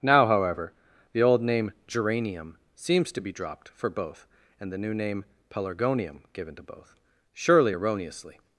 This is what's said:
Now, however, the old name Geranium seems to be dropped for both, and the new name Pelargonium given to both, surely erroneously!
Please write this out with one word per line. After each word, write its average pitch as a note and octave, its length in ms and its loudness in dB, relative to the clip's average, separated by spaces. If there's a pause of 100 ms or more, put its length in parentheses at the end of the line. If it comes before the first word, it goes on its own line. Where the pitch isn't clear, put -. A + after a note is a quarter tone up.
Now, C3+ 260 6
however, F2+ 460 0 (400)
the A2+ 100 2
old B2 180 6
name A#2 300 0 (160)
Geranium G#2+ 680 -4 (180)
seems F3 360 0
to A#2 100 -6
be G2 100 -8
dropped E2 380 -10
for - 200 -6
both, F2 380 -8 (320)
and G2 120 -8
the F#2+ 60 -8
new G#2+ 160 -6
name G#2 320 -6 (240)
Pelargonium F#2+ 760 -4 (100)
given D#2 220 -10
to - 80 -20
both, - 320 -20 (380)
surely D3+ 400 4
erroneously! F2+ 680 -6 (180)